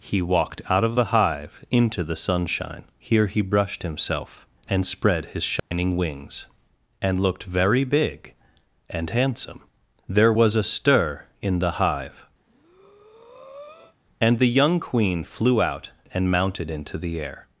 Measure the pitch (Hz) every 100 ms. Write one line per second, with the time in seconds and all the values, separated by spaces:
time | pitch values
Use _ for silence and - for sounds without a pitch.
0 | - 95 87 90 80 - - 95 113 117
1 | 110 117 95 73 76 - - 123 120 -
2 | 80 80 - 90 85 - - - - _
3 | - 110 107 107 95 101 98 - 85 76
4 | - 76 73 - _ _ - 95 92 -
5 | 107 85 78 - - - - 87 90 90
6 | 85 69 71 - - _ _ _ _ _
7 | 95 92 95 - - 90 95 123 131 147
8 | 117 69 - _ _ _ _ _ _ 82
9 | 85 117 135 117 - - _ _ _ _
10 | - 101 113 110 113 110 101 - - 131
11 | 80 73 - _ 104 92 87 82 90 71
12 | 69 - - _ _ _ _ _ 403 403
13 | 415 440 466 494 539 554 587 640 - _
14 | _ _ 113 117 127 123 147 175 - 120
15 | 101 87 78 - 120 120 82 71 - _
16 | _ 95 92 90 95 95 80 76 73 80
17 | 85 82 71 - _ _